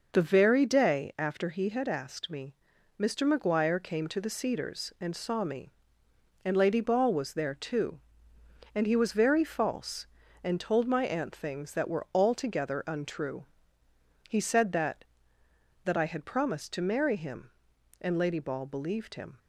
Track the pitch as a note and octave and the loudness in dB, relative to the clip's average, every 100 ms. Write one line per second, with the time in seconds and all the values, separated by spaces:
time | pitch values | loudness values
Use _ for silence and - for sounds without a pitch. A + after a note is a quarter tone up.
0 | _ F#3+ D#3+ F#3+ G#3 B3+ B3+ C4+ A3 C#3+ | _ 0 6 6 8 6 6 6 6 2
1 | - - D3+ - F3 F#3 G3 A3+ C4 D3 | -4 -4 -4 -2 -4 -2 -4 -2 -4 -4
2 | C3 - - D3 C3+ _ _ _ _ - | -6 -14 -10 -10 -10 _ _ _ _ -4
3 | G#3+ - C#4 D4+ F#3 D#3+ D#3 F3+ - D#3+ | -2 0 2 2 2 4 2 0 -2 -6
4 | D#3 G3+ G#3+ - B3+ A3+ C3+ - - _ | -4 -4 -6 -4 -4 -2 -4 -8 -12 _
5 | F3 E3+ - A3+ F3 C3+ - _ _ _ | -6 -6 -4 -4 -4 -6 -12 _ _ _
6 | _ _ _ _ F#3 F#3+ G3 A3+ A3+ A#3+ | _ _ _ _ 0 4 4 4 2 2
7 | B3+ D#3 C#3 - D3+ C#3 - A#3+ D#3+ - | 4 2 -2 -4 -4 -4 -2 0 -2 -6
8 | - - - - - - - G#3 G#3+ A#3 | -20 -20 -20 -20 -20 -20 -8 -2 2 2
9 | A#3 G#3 A#3+ D#4 D#4+ - G#3 - - - | 2 4 4 4 2 0 -2 -2 -10 -12
10 | - - _ - F3+ F3+ - A3 A#3+ B3+ | -14 -20 _ -10 -4 -4 2 2 2 0
11 | C4 E3 C#3+ - D#3 C#3 C#3+ - C#3+ E3 | 0 -2 -4 -6 -8 -8 -6 -4 -2 -4
12 | - F#3+ G#3 B3 B3+ D#3+ C#3 C#3 - D#3 | 0 4 4 2 -2 -4 -2 -4 -4 -6
13 | C#3+ - C#3+ C3 C#3 _ _ _ _ _ | -8 -6 -6 -6 -14 _ _ _ _ _
14 | _ _ _ G#3+ - A#3 A3 E3+ D3+ - | _ _ _ -4 2 2 2 0 -2 -6
15 | - _ _ _ _ _ _ _ - E3+ | -18 _ _ _ _ _ _ _ -4 -2
16 | D#3 E3 - B3+ C#4+ D3+ - - F3+ A#3 | -2 -4 -4 -2 -2 -4 -6 -4 -2 0
17 | D4+ G#3 D3+ A2+ B2 _ _ _ _ _ | 0 -2 -6 -10 -14 _ _ _ _ _
18 | F3+ E3+ F3 E3+ C#3 C3 C3+ C#3 D3 A3 | -2 0 0 -2 -4 -6 -6 -6 -4 -6
19 | - - G#2 C#3 | -6 -12 -12 -14